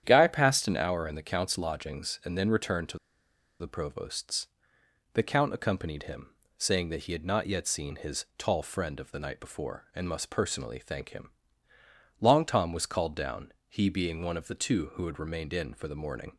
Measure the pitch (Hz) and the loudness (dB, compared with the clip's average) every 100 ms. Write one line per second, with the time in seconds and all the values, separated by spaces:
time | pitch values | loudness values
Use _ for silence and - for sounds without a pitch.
0 | - 127 165 - 135 135 - 73 85 87 | 10 10 10 6 4 4 0 0 0 0
1 | 80 76 - 90 92 - 82 76 78 76 | -2 -6 -2 -2 0 -2 -4 -4 -6 -8
2 | - - - 87 101 110 - 87 80 85 | -8 -8 -4 0 2 2 2 -2 -2 -10
3 | _ _ _ _ _ _ 104 - 73 - | _ _ _ _ _ _ -8 -6 -6 -6
4 | - - - - - _ _ _ _ _ | -8 -8 -4 -6 -6 _ _ _ _ _
5 | _ - - 143 143 95 - 95 82 73 | _ -2 2 2 2 0 0 0 -2 -6
6 | - 69 - _ _ _ - 95 85 80 | -8 -10 -12 _ _ _ 2 2 2 -4
7 | - 85 87 104 - 95 - - 71 67 | -4 -4 0 0 0 -2 -2 -4 -4 -6
8 | 76 71 - - - 85 - - 82 71 | -6 -6 -8 -4 0 0 0 -4 -4 -6
9 | - 71 73 65 - - 69 - - 85 | -10 -8 -8 -8 -12 -8 -8 -8 -12 -6
10 | 90 80 - - 104 - 60 58 - 69 | -4 -4 -2 -2 0 -2 -6 -10 -8 -8
11 | - - - _ _ _ _ - - - | -8 -12 -14 _ _ _ _ -20 -20 -20
12 | _ _ 110 147 160 107 85 85 - - | _ _ 6 8 6 2 2 -2 0 0
13 | 82 76 69 53 - _ _ - 101 92 | 0 -2 -4 -6 -12 _ _ 2 2 4
14 | 85 80 87 85 - - - 110 76 - | -2 -2 -2 -4 -4 -6 0 0 0 -4
15 | 87 73 78 80 76 87 76 - 76 73 | -4 -4 -4 -4 -2 -4 -4 -6 -8 -6
16 | 76 64 - | -6 -6 -8